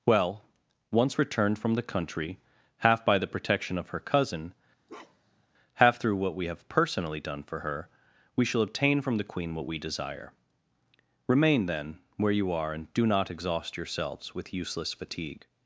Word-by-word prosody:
Well, 100 +4 +4 0.5
once 125 +6 +3
returned 105 -7 +2
from 115 0 +1
the 120 - -1
country, 85 -2 -5 0.4
half 115 0 +5
by 100 - +6
the - - -2
protection - - -1
of - - -6
her - - -5
cousin, 90 - 0 1.2
half 120 0 +7
through 110 -4 +1
what 95 -1 -1
we 90 -2 -3
have 85 -1 -8
personally 80 -4 +1
done 70 -1 -7
for - - -7
her, - - -5 0.5
we 125 - +4
shall 115 -1 +2
obtain 140 +7 +3
from 130 -4 -1
the 105 -1 -4
queen 85 -2 -5
what 80 - -6
we 80 0 -4
desire. 75 0 -6 1.0
Remain, 140 -4 +5
then, 80 -2 -5 0.2
where 105 0 +2
you 100 -3 +1
are, 80 -2 -1
and 80 -1 -9
do 120 -1 +3
not 95 -4 +2
exhaust 85 -2 -4
yourselves - - -5
with - - -9
useless 90 -3 -4
fatigue. 80 -5 -9
95 Hz, 170 wpm, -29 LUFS, 80-115 Hz, 1.2 s, half